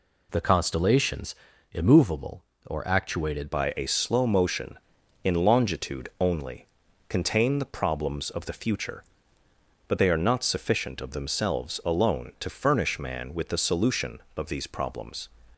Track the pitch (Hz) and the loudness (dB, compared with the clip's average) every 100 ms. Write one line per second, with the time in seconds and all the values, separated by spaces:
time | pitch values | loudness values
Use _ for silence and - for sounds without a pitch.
0 | _ _ _ 90 - 90 - 82 90 135 | _ _ _ -2 4 4 4 0 4 4
1 | - - - - - _ _ - 90 151 | 2 -4 -10 -14 -20 _ _ -2 8 8
2 | 110 76 67 - _ _ - 76 - 95 | 8 -2 -6 -12 _ _ -8 -6 0 0
3 | - 87 78 73 73 73 71 73 67 - | 0 -4 -2 -4 -2 -2 -2 -2 -4 -2
4 | - 120 123 101 90 - - - _ _ | 0 0 4 4 2 -2 -8 -14 _ _
5 | _ _ 92 85 92 123 110 82 - 67 | _ _ 0 2 4 4 4 -2 -6 -8
6 | 64 _ 90 82 65 62 - _ _ _ | -10 _ 0 0 -6 -12 -18 _ _ _
7 | _ - 87 110 123 143 - - 92 78 | _ -2 0 2 2 0 -4 -2 -2 0
8 | 73 71 - 87 - - 113 101 - - | -2 -4 -6 -6 -8 -6 -4 -2 -4 -10
9 | _ _ _ _ _ _ _ _ _ 98 | _ _ _ _ _ _ _ _ _ 2
10 | 95 82 92 123 - - - 113 - 65 | 4 4 2 2 -2 -4 0 -2 -2 -8
11 | 69 69 69 - 107 67 69 - 85 85 | -8 -6 -6 -2 0 -2 -4 -6 -2 2
12 | 110 69 60 - - - 139 139 80 - | 2 0 -6 -10 -10 -2 2 2 0 -4
13 | 67 64 64 82 80 85 - 87 117 - | -8 -8 -6 -6 -4 -2 -2 2 0 0
14 | 62 58 - - 78 71 - - 65 60 | -6 -10 -12 -10 -6 -6 -8 -6 -6 -6
15 | 57 - - - - | -12 -12 -16 -20 -20